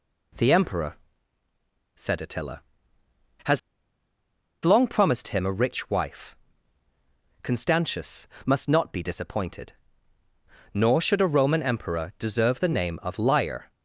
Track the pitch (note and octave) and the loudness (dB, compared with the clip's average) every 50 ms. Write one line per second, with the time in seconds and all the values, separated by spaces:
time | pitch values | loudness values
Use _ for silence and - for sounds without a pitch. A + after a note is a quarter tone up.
0 | _ _ _ _ _ _ _ - A#2 B2 D#3 F#3+ F3+ - - E2+ D#2 D2 - _ | _ _ _ _ _ _ _ 0 2 4 4 4 2 0 -2 -4 -4 -4 -8 _
1 | _ _ _ _ _ _ _ _ _ _ _ _ _ _ _ _ _ _ _ - | _ _ _ _ _ _ _ _ _ _ _ _ _ _ _ _ _ _ _ -8
2 | - - F#2 D#2+ D#2+ - - E2 D2+ C#2 C2 - _ _ _ _ _ _ _ _ | -4 -4 -4 -4 -4 -8 -8 -8 -6 -8 -10 -12 _ _ _ _ _ _ _ _
3 | _ _ _ _ _ _ _ _ - - D3 - _ _ _ _ _ _ _ _ | _ _ _ _ _ _ _ _ 0 0 0 0 _ _ _ _ _ _ _ _
4 | _ _ _ _ _ _ _ _ _ _ _ _ - E3 F#3+ A#3+ C4 - - - | _ _ _ _ _ _ _ _ _ _ _ _ 4 4 6 6 4 2 2 2
5 | G3+ E3 B2 - - - - F#2+ F#2 F#2+ F#2+ F#2+ A#2+ C3 - - - _ G#2 F#2 | 4 4 2 0 -2 -4 -2 -2 -2 -2 0 0 -2 -2 -2 -8 -6 _ -2 -2
6 | D#2+ C#2+ - - - - - _ _ _ _ _ _ _ _ _ _ _ _ _ | -2 -4 -8 -18 -20 -20 -20 _ _ _ _ _ _ _ _ _ _ _ _ _
7 | _ _ _ _ _ _ _ _ - - B2 A#2 - - D#3+ E3 E3+ - - E2 | _ _ _ _ _ _ _ _ -4 -4 -4 -2 0 0 0 0 0 -2 -4 -6
8 | D2+ - - - - _ - - - - C3+ C#3+ - - C#3+ E3 D#3+ - - F2+ | -8 -8 -10 -10 -14 _ -20 -8 0 0 0 0 2 2 2 2 0 0 -6 -6
9 | D#2+ F2+ E2+ - - - - G#2+ F#2+ E2+ - - B1+ - - _ _ _ _ _ | -4 -4 -6 -6 -8 -4 -4 -4 -4 -4 -8 -12 -16 -16 -18 _ _ _ _ _
10 | _ _ _ _ _ _ _ _ _ _ - - - - - G2+ G#2 F#2 B2 D#3+ | _ _ _ _ _ _ _ _ _ _ -20 -20 -20 -8 -2 0 2 4 4 2
11 | - - G#3 F#3 G3 F3 C#3+ C#3+ C3+ C#3 D#3 D#3+ B2+ C3+ A#2+ A2 - - E2+ E2 | 2 0 2 2 2 2 4 2 4 4 2 0 0 -2 -4 -4 -4 -4 -4 -4
12 | D#2+ F2 - _ A2+ A2 G#2 A#2 A2+ A#2+ B2+ - - E3+ D#3 G#2 F2+ F2 E2 - | -4 -6 -6 _ -4 -2 0 2 2 2 2 0 -2 -2 0 0 -2 -2 -4 -6
13 | - F#2 E2+ - G#2+ B2+ C#3+ C#3+ G2+ D#2 B1 A#1+ - _ _ _ | -8 -8 -4 0 0 2 2 2 0 -2 -6 -10 -12 _ _ _